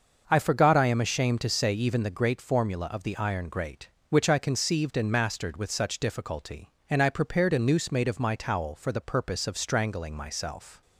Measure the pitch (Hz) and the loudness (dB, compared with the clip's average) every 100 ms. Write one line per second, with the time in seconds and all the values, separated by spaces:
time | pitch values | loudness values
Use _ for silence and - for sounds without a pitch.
0 | _ _ _ 156 - 131 151 151 131 117 | _ _ _ 2 4 6 6 8 4 2
1 | 117 - 127 117 117 - 113 104 120 120 | 0 0 2 2 0 0 0 2 0 0
2 | 104 92 120 127 - 127 110 87 85 110 | -2 0 0 0 0 0 0 -2 -4 -4
3 | 107 98 107 95 87 92 80 67 - _ | -6 -4 -2 -2 -4 -6 -6 -10 -20 _
4 | _ 151 - 147 - 127 - 160 151 131 | _ 2 4 2 0 -2 0 0 0 -2
5 | 107 120 113 - 92 78 104 - 104 - | 0 2 0 -4 -8 -6 -6 -2 -2 -2
6 | 117 - - 78 - - 95 _ _ 147 | -4 -4 -8 -8 -8 -14 -16 _ _ 2
7 | 139 - 151 180 180 147 117 160 - 131 | 2 2 0 2 2 2 2 2 0 0
8 | 123 113 117 110 - 98 78 73 - 110 | 0 0 -2 -2 -2 -4 -4 -6 -6 -6
9 | - 135 - 92 - 95 - 123 110 92 | -2 -4 -2 -4 -4 -6 -2 0 0 -4
10 | 80 76 73 - 80 95 - - _ | -8 -8 -8 -8 -8 -10 -16 -20 _